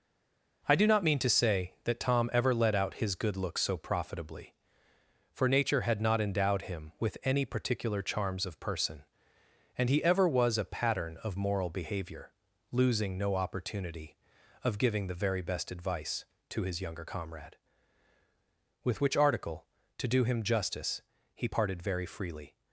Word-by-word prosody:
I - - +8
do 210 - +6
not 215 -2 +6
mean 155 -4 +4
to 125 - +1
say 100 -7 +4
that 120 0 0
Tom 120 -1 +2
ever 125 +1 +4
let 115 -2 +3
out 95 -1 +1
his 100 -5 -1
good 105 -3 -1
looks 95 -3 -2
so - - +2
profitably, - - -6 0.8
for 130 - +2
nature 140 0 +4
had 115 -2 0
not 110 0 +3
endowed 100 -1 +1
him 80 -3 -8
with 110 - -1
any 135 +1 +3
particular 115 -7 -2
charms 95 -1 -1
of 85 -7 -10
person, 75 -2 -2 0.7
and 125 -1 +2
he 145 +3 +3
ever 180 +1 +6
was 120 -5 +3
a 105 - 0
pattern 90 -7 -2
of 110 -4 -4
moral 100 -2 0
behavior, 90 +2 -6 0.4
losing 115 -7 +2
no 100 0 0
opportunity 90 -3 -5 0.5
of 110 -5 0
giving 105 -6 +1
the 90 -1 -6
very 95 -1 0
best 90 0 -3
advice 90 -3 -3 0.3
to - - -2
his 90 -2 -3
younger 80 0 -7
comrade; 80 -2 -9 1.3
with 125 0 -1
which 140 -1 +3
article, 145 - +2 0.3
to - - -2
do 130 +1 +3
him 120 -1 0
justice, 110 -3 0 0.3
he - - -3
parted 95 -5 -1
very 90 -1 -2
freely. 80 -9 -8
100 Hz, 160 wpm, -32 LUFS, 90-120 Hz, 1.3 s, I